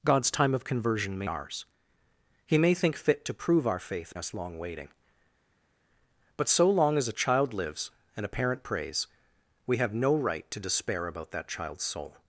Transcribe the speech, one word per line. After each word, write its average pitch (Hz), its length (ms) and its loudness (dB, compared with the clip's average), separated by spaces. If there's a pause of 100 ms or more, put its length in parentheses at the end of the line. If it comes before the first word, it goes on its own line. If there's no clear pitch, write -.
God's 135 280 4
time 139 240 2
of 127 80 -4
conversion 110 520 -2
may 95 120 -4
ours. 80 400 -6 (800)
He 160 120 4
may 170 160 6
think 175 240 2
fit - 260 2
to - 100 -6
prove 165 320 2
our 95 140 0
faith 87 340 -8
us - 200 -8
long 87 240 -6
waiting. 82 320 -8 (1500)
But - 140 -2
so 175 200 6
long 151 280 4
as 127 100 0
a 110 60 -4
child 131 400 2
lives, 87 360 -6 (280)
and 104 80 -4
a 101 40 -6
parent 127 340 -4
prays, 78 440 -4 (600)
we 123 100 2
have 113 160 0
no 135 220 2
right 95 340 -2
to 110 100 -10
despair 92 460 -4
about 82 260 -8
that 82 160 -6
child's 78 360 -8
soul. - 320 -8 (140)